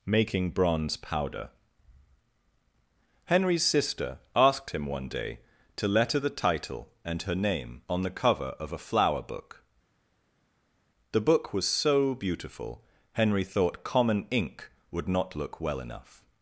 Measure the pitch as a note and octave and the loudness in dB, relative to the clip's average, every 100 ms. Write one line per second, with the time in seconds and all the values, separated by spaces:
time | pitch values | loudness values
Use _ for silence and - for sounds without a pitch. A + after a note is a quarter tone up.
0 | - G#2+ A2 F#2+ F2+ F2 F2+ D#2+ D#2 - | 2 2 2 0 0 2 2 2 -2 -6
1 | - D#2 C#2 A1 G#1+ _ _ _ _ - | -6 -4 -4 -6 -12 _ _ _ _ -20
2 | _ _ _ _ _ _ _ _ _ _ | _ _ _ _ _ _ _ _ _ _
3 | _ _ - F3+ F#3 E3+ - D3 - - | _ _ 2 2 4 2 4 2 2 -4
4 | B1+ C2 _ - C3+ C3 - D#2 C#2+ C#2 | -6 -6 _ 4 4 4 -6 -6 -4 -6
5 | C2 B1+ A1 A1+ _ _ _ - G#2 G#2 | -6 -6 -6 -10 _ _ _ -4 2 4
6 | B2 D3 C#3 - G2 D#2+ - A#1+ - _ | 4 0 -2 0 0 0 -4 -10 -12 _
7 | E2+ E2+ G2 F2+ G#2 E2+ A#1+ B1 - F2+ | -8 -6 -4 0 0 -2 -6 -16 -6 -4
8 | F#2 F#2 B2 E2 C2+ - D#2 D#2 - A2 | -2 0 0 0 -4 -8 -8 -10 -2 2
9 | F#2 C#2 A#1 A1 _ - _ _ _ _ | 2 0 -6 -12 _ -20 _ _ _ _
10 | _ _ _ _ _ _ _ _ _ _ | _ _ _ _ _ _ _ _ _ _
11 | _ A2+ A#2 D#3+ - G3 - - D3+ C#3+ | _ 0 4 2 2 -2 0 0 2 4
12 | C3+ A#2+ G2 E2 - - A1+ A#1 _ _ | 2 0 -2 -4 -6 -10 -10 -12 _ _
13 | _ - G#2+ G2+ F#2 G#2 F2+ - - B2+ | _ 0 2 2 0 2 2 0 -2 2
14 | A#2 G#2 - B2 E2 - - _ _ E2+ | 2 0 0 -2 -2 -8 -20 _ _ -6
15 | D#2+ F#2 - D2+ D2 - D#2+ C2+ A#1+ G#1+ | 0 0 0 -6 -8 -4 -4 -4 -8 -12
16 | - - _ _ | -16 -20 _ _